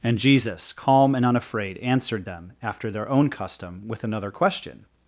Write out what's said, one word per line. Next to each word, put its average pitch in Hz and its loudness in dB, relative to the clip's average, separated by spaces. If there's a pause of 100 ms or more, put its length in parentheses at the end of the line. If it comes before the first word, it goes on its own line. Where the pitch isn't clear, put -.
And 117 2
Jesus, 120 2
calm 135 4
and 123 2
unafraid, 113 0
answered 123 0
them 87 -12 (120)
after 110 -6
their 107 -6
own 139 4
custom 92 -8
with 113 -8
another 107 -4
question. 85 -2 (260)